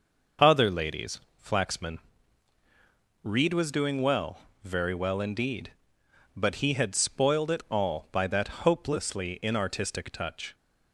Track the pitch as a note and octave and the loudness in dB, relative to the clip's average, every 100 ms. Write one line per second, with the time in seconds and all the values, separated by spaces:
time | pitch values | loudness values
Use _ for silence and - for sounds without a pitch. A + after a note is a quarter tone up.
0 | _ _ _ - D3 D3 A2 F2 D#2 D2+ | _ _ _ 6 8 8 4 2 -4 -6
1 | - - _ _ - G2+ F#2 - E2 D#2+ | -10 -12 _ _ -2 0 0 -4 -8 -10
2 | - _ _ _ _ _ _ _ _ _ | -16 _ _ _ _ _ _ _ _ _
3 | _ _ - A2 E3 F3 D#3+ D3 C#3+ C#3 | _ _ -2 2 2 2 0 -2 -2 0
4 | C3 B2+ D#2+ - - _ F#2+ F2+ F2 F2+ | 2 2 -2 -10 -20 _ -4 -2 0 0
5 | F#2 F#2+ G#2 G#2 B2+ G#2 E2+ _ _ _ | -2 -2 -2 -2 -4 -6 -10 _ _ _
6 | _ _ _ - G2+ - C#3+ C3 A2 - | _ _ _ -2 -2 0 0 2 0 0
7 | - - C3+ D3+ D#3 E3 - G#2+ F#2+ D#2 | -2 2 2 2 0 -4 -2 0 0 -2
8 | - F#2+ F#2+ G2+ G2+ - E3+ E3+ - D3+ | -4 -2 0 0 -2 0 2 2 -2 -4
9 | - - F2+ F2+ A2 A2+ F#2+ - G2+ - | -4 -6 -6 -4 -2 -2 -2 -2 -4 -6
10 | - - E2 - - - _ _ _ | -10 -8 -8 -8 -16 -16 _ _ _